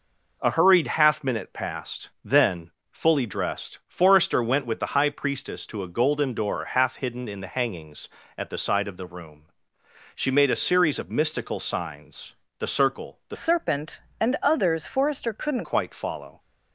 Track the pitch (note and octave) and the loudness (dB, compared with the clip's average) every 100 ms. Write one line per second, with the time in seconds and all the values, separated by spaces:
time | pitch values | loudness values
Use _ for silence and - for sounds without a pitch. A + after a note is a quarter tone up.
0 | _ _ _ _ B2 D#3+ F#3 F#3 C3 - | _ _ _ _ 0 4 6 6 2 4
1 | D#3 D3 C3+ A#2 - - F#2+ E2 - - | 4 4 -2 -2 -6 -6 -6 -6 -8 -12
2 | - _ G2+ C#3 A#2 F2 E2 _ _ - | -14 _ 2 4 4 0 -10 _ _ 0
3 | D#3+ D3+ A#2 G2+ F2 D#2 - - _ - | 2 2 0 -2 -2 -2 -10 -16 _ 2
4 | F#3 F#3+ - C3 A#2 C#3 B2 A2 G2+ C#3 | 6 6 4 0 2 0 0 -2 0 2
5 | D3 - C#3 C#3 - F2+ - G#2+ F#2 F2+ | 0 0 -4 -4 -6 -8 -6 -6 -4 2
6 | C3 D3 C#3 A2 G#2 F2 D#2 B2+ B2+ - | 2 2 0 0 -2 -2 -2 0 0 0
7 | B2+ A#2+ A#2+ G2+ F#2+ B2+ A#2+ F2 D#2 D2+ | -6 -4 -8 -8 -6 -4 -4 -6 -10 -14
8 | - - - - G2 F2 - G2+ G2+ F#2 | -16 -20 -18 -10 -6 -4 0 0 -2 -6
9 | F2+ F2+ D#2+ D2+ D#2 _ _ _ _ - | -10 -10 -12 -16 _ _ _ _ _ -20
10 | - - C3+ C3 C#3+ A#2 - F3+ E3+ A#2 | -20 -4 0 4 4 2 2 2 2 0
11 | F2+ A#2 D#3+ - - G2+ - F#2+ E2 D2 | -2 -2 0 -4 -4 -6 -2 -4 -4 -8
12 | D2+ - - _ _ _ G#2+ - C3+ - | -16 -18 -18 _ _ _ -4 2 2 0
13 | D2 - _ G2 - E4+ - C#3+ D#3 - | -12 -12 _ -4 0 0 0 -4 -4 -12
14 | _ _ A3+ B3+ C#4+ D#4 F#3 D#3+ - C4 | _ _ -2 2 2 2 2 0 -2 0
15 | C#4+ C#4 A#3 G#3 D4 C4 D#3+ A2 F#2 - | 0 -2 -6 -4 -4 -4 0 -2 -2 -6
16 | F#2 D#2 C#2+ D2+ _ _ _ | -6 -6 -10 -16 _ _ _